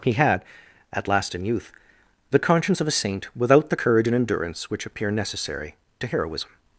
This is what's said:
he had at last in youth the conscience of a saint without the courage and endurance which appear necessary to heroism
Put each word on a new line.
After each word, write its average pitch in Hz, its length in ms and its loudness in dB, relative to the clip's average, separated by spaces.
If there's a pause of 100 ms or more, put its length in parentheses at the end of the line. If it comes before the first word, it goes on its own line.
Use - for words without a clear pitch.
he 123 100 2
had 117 300 2 (500)
at 98 160 -4
last 98 280 0
in 90 100 -6
youth 107 260 -4 (600)
the - 80 4
conscience 170 400 2
of 151 80 -2
a 151 40 -4
saint 98 440 -4
without 135 340 4
the - 60 -2
courage 113 360 2
and 117 80 2
endurance 87 560 -2
which 107 160 -6
appear 104 240 -4
necessary 78 640 -6 (260)
to 127 60 -4
heroism 80 420 -4 (300)